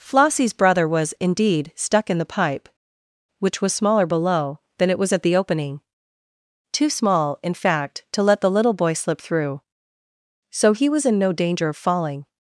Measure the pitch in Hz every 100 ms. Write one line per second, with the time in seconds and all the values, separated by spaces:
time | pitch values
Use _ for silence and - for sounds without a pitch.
0 | - 269 302 - 240 - 190 180 160 160
1 | 156 - 185 180 214 160 147 - - 214
2 | 214 175 160 - 165 135 _ _ _ _
3 | _ _ _ _ 190 - 190 - 208 220
4 | 170 165 175 170 143 147 _ - 185 180
5 | 190 190 175 180 196 160 143 143 _ _
6 | _ _ _ _ _ _ _ - 294 -
7 | 214 180 147 143 175 175 190 156 143 -
8 | _ - 202 202 190 196 240 196 170 160
9 | - 156 - 165 147 139 _ _ _ _
10 | _ _ _ _ _ - 214 214 285 302
11 | 277 208 190 170 170 175 160 147 - 180
12 | 156 139 143 _